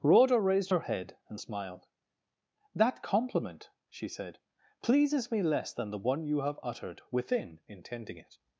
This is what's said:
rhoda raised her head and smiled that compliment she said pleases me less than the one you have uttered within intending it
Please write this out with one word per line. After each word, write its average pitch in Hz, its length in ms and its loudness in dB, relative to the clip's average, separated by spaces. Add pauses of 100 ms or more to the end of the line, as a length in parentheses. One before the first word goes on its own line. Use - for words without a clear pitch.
rhoda 233 360 6
raised 190 320 2
her 175 120 2
head 95 360 -4 (120)
and 104 120 -8
smiled 95 500 -8 (840)
that 226 280 2
compliment 190 680 -2 (180)
she - 200 -10
said 92 300 -10 (440)
pleases 285 500 2
me 220 100 0
less 151 300 0
than 107 180 -4
the 104 80 -2
one 135 280 0
you 147 140 0
have 143 220 -4
uttered 107 480 -8
within 123 560 -2
intending 101 520 -10
it - 200 -20 (220)